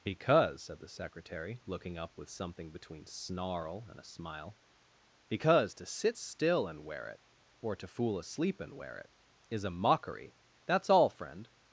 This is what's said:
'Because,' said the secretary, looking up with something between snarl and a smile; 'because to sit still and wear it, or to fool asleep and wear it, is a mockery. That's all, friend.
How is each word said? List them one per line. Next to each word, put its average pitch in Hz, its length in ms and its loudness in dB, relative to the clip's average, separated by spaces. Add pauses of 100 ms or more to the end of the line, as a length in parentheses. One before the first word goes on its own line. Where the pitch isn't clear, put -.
'Because,' 104 600 4
said - 180 -12
the - 80 -14
secretary, 87 760 -8
looking 87 320 -6
up 82 180 -10
with - 140 -14
something 87 400 -8
between 78 360 -14
snarl 90 840 -4
and - 100 -16
a - 40 -20
smile; 80 520 -12 (720)
'because 143 460 6
to - 120 -14
sit - 320 0
still 156 500 2
and 76 180 -10
wear 67 240 -8
it, 53 120 -14 (400)
or 110 140 -2
to - 120 -8
fool 110 320 0
asleep 175 420 -4
and - 140 -10
wear 65 240 -10
it, - 120 -16 (400)
is 104 140 -2
a 92 60 0
mockery. 95 680 0 (300)
That's 185 220 2
all, 175 200 10
friend. 87 400 -8 (240)